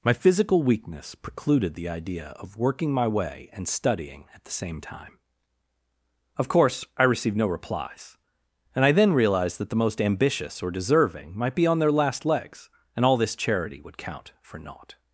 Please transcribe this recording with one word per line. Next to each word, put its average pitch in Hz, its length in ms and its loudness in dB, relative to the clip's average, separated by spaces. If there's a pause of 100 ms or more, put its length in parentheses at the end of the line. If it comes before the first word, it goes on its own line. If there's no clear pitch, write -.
My 123 100 2
physical 185 500 4
weakness 92 500 0
precluded 110 640 -2
the 82 120 -8
idea 85 420 -6 (100)
of 92 180 -14
working 135 340 0
my 127 160 2
way 92 460 -2
and 92 160 -8
studying 78 680 -4
at - 120 -20
the - 60 -14
same 82 280 -8
time. - 400 -16 (1200)
Of 135 100 0
course, 147 380 2 (100)
I 131 80 4
received 117 320 2
no 107 120 2
replies, - 680 -6 (580)
and 131 120 2
I 143 80 6
then 202 180 6
realized 101 460 2
that 107 120 -6
the 113 120 0
most 113 180 0
ambitious 104 640 0
or 90 80 -4
deserving 92 680 0
might 127 160 -2
be 170 140 2
on 165 120 2
their 151 120 4
last 147 320 0
legs - 460 -4 (260)
and 120 80 0
all 131 140 4
this 113 180 0
charity 82 460 -4
would 78 160 -18
count - 340 -12 (100)
for - 160 -18
naught. - 380 -16 (180)